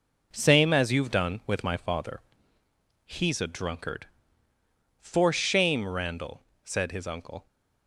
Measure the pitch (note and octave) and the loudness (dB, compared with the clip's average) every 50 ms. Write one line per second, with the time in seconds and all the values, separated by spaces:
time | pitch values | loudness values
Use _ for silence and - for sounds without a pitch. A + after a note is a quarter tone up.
0 | _ _ _ _ _ _ - - - D#3 D3 D3 D#3 D#3+ E3 C#3+ B2+ A2 B2 C#3 | _ _ _ _ _ _ -10 2 6 8 8 8 8 6 4 2 2 2 2 0
1 | C#3 A#2+ G#2+ G2 F2+ F2 F#2 A2 _ - G#2 - - F2+ F2 F2 - - F2 D#2+ | 0 0 0 0 0 0 -4 -6 _ -4 -4 -2 -2 -2 -4 -2 -2 -4 -4 -4
2 | D2+ - - - _ _ _ _ _ _ _ _ _ _ _ _ _ _ _ _ | -4 -8 -12 -14 _ _ _ _ _ _ _ _ _ _ _ _ _ _ _ _
3 | _ _ - - F3 E3+ D3 - - E2 - - F#2 F2 E2 - - - - - | _ _ -6 -2 -2 -2 0 -2 -4 -6 -4 -6 -4 -4 -4 -6 -8 -8 -8 -8
4 | - - _ _ _ _ _ _ _ _ _ _ _ _ _ _ _ _ _ _ | -12 -18 _ _ _ _ _ _ _ _ _ _ _ _ _ _ _ _ _ _
5 | _ - - F3 F3+ E3+ D#3 - - - - G3 F#3 E3+ D3+ B2 G#2 F#2+ F#2 F2+ | _ -2 2 4 4 4 2 0 -2 2 2 4 4 4 2 0 -2 -4 -4 -4
6 | F2+ E2+ E2 E2+ E2+ D2 - - _ _ _ _ _ - - G#2 F#2 E2+ - F#2 | -4 -4 -6 -6 -10 -12 -12 -18 _ _ _ _ _ -6 -2 -2 -2 -2 -6 -8
7 | F2 F2 E2 E2+ - - - E2 _ _ _ _ _ _ _ _ _ | -8 -8 -10 -10 -12 -14 -14 -16 _ _ _ _ _ _ _ _ _